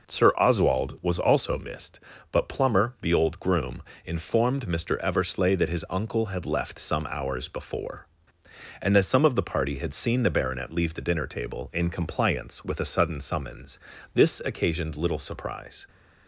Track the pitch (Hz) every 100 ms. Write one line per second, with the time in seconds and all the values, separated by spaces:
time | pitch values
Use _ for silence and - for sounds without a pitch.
0 | - - 113 - 107 113 78 65 69 -
1 | 90 85 - 143 - 65 57 50 - -
2 | - - - - - - 131 101 120 -
3 | 85 82 80 - 92 87 64 - - -
4 | - 82 - 113 120 135 107 82 - -
5 | 92 92 87 - 92 95 80 85 - 92
6 | 110 117 107 95 76 73 - - - 78
7 | 76 73 67 65 - 67 - 58 50 -
8 | - _ _ _ - - - - 95 101
9 | 92 131 151 117 - - 67 69 78 -
10 | 123 123 110 76 65 65 60 85 85 -
11 | 80 82 71 - 58 60 65 85 87 87
12 | 80 - 110 65 58 - - 78 85 -
13 | 85 76 - 80 62 60 - - - -
14 | - 117 160 - - - 87 82 80 76
15 | 82 80 - - - 53 - - - _
16 | _ _